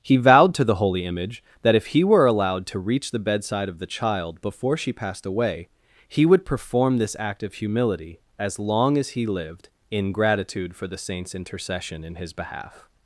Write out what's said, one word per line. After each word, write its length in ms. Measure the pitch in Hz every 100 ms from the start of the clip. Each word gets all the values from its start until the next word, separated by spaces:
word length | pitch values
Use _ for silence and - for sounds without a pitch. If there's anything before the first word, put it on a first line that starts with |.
He 160 | - 131
vowed 360 | 123 135 180
to 80 | 165
the 120 | 113
Holy 300 | 95 101 90
Image 380 | 87 87 92 120 _ _
that 140 | 113
if 120 | 110 -
he 160 | 151
were 220 | 185 214
allowed 400 | 127 107 95 92 92
to 120 | 101
reach 320 | 95 131 -
the 80 | 117
bedside 500 | 101 104 - 101 98
of 100 | 85
the 60 |
child 560 | 90 - 113 98 85 82
before 360 | 104 - 131 156
she 160 | -
passed 320 | 117 101 95
away 440 | 98 98 113 82 - _ _ _ _
he 140 | -
would 200 | 160 185
perform 520 | - 135 - 123 131 123
this 180 | 104 -
act 220 | 107 101
of 120 | 104
humility 640 | - 107 110 120 87 80 87 _ -
as 220 | 101 98
long 380 | 104 107 131 143
as 140 | 131
he 140 | 120
lived 440 | 113 92 80 87 - _ _
in 220 | 107 98
gratitude 640 | 98 107 101 92 101 90
for 100 | -
the 120 | 95 92
saint's 360 | - 92 90
intercession 680 | 92 90 92 - 90 - 80
in 120 | 80
his 180 | 85 85
behalf. 400 | - 85 71 - - _ _